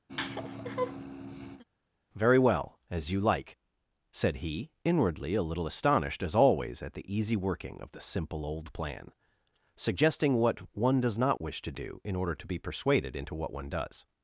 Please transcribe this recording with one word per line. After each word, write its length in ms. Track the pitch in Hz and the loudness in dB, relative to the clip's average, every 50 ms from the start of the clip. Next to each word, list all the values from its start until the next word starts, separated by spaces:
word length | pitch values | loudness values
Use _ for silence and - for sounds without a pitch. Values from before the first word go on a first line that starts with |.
| _ _ - - - - - - - - - - 554 554 - - 508 494 - - - - - - - - - - - - 67 - - _ _ _ _ _ _ _ _ _ _ | _ _ -8 -8 -6 -6 -6 -8 -10 -10 -12 -10 -10 -8 -4 -4 -4 -4 -4 -12 -12 -14 -14 -12 -14 -14 -12 -12 -14 -14 -16 -18 -20 _ _ _ _ _ _ _ _ _ _
'Very 240 | - 107 120 127 131 | 2 6 8 8 8
well 400 | 131 120 101 76 - - - _ _ _ | 8 6 4 4 0 -6 -12 _ _ _
as 220 | 87 85 76 76 | -4 -4 -2 0
you 100 | 92 98 | 0 2
like,' 340 | 101 110 92 71 - - - _ _ _ _ _ _ _ _ _ _ _ | 4 4 2 2 -2 -10 -20 _ _ _ _ _ _ _ _ _ _ _
said 260 | - - - 95 76 | -4 0 0 0 0
he, 340 | 65 76 80 73 85 135 - _ _ _ | 0 -6 -4 -4 -6 -8 -10 _ _ _
inwardly 520 | 165 175 165 117 90 78 - 67 76 95 | 2 4 4 4 2 2 -2 -4 -2 0
a 80 | 110 87 | 0 0
little 240 | 80 82 85 82 | 0 -2 -2 -2
astonished, 560 | 76 - - - 143 147 113 73 71 - - - | -4 -4 0 2 4 4 4 2 0 -4 -4 -4
as 100 | 80 80 | 2 6
always, 480 | 107 135 135 98 71 62 58 60 - | 6 6 6 6 2 -2 -6 -8 -8
at 120 | 71 71 _ | -10 -10 _
the 220 | - - - 101 | -12 -8 -4 -2
easy 200 | 107 110 104 117 | -2 0 0 0
working 440 | 98 90 95 87 - - 69 - - | 0 0 -2 -2 -2 -6 -12 -10 -10
of 100 | - - | -14 -14
the 80 | - 151 | -12 -10
simple 460 | - - - 95 80 - 80 78 76 | -8 -4 -2 -2 -2 -2 -4 -6 -4
old 280 | 76 78 80 80 - - | -4 -4 -6 -8 -10 -8
plan, 400 | - 80 73 65 50 50 - _ _ _ _ _ _ _ _ _ _ _ _ _ | -6 -6 -6 -6 -10 -12 -16 _ _ _ _ _ _ _ _ _ _ _ _ _
suggesting 580 | - - 120 95 87 147 160 151 - 160 143 131 | -4 -4 -2 2 4 4 4 4 4 2 4 4
what 260 | 113 117 117 - - - - _ | 4 4 2 2 0 -8 -12 _
one 240 | 104 110 127 135 131 | 0 2 4 4 4
does 200 | 123 120 101 110 | 2 2 2 2
not 220 | 127 139 - - | 2 2 2 0
wish 200 | 82 76 69 - | -2 -6 -6 -6
to 100 | - 82 | -6 -6
do 300 | 69 69 65 50 - - _ | -6 -6 -8 -8 -10 -8 _
in 120 | - 92 | -4 -2
order 180 | 90 92 87 78 | 0 0 0 -2
to 140 | - - | -4 -4
be 100 | - 92 | -6 -6
persuaded 580 | 80 - 90 85 - - 135 143 107 69 67 69 | -4 -4 -6 -8 -2 2 2 2 2 2 -2 -6
into 200 | 71 67 - 80 | -6 -6 -6 -6
what 180 | 78 80 - - | -6 -6 -6 -6
one 160 | 69 71 71 | -8 -6 -4
does. 360 | 82 82 - 50 - - - _ _ _ | -4 -4 -6 -6 -10 -16 -18 _ _ _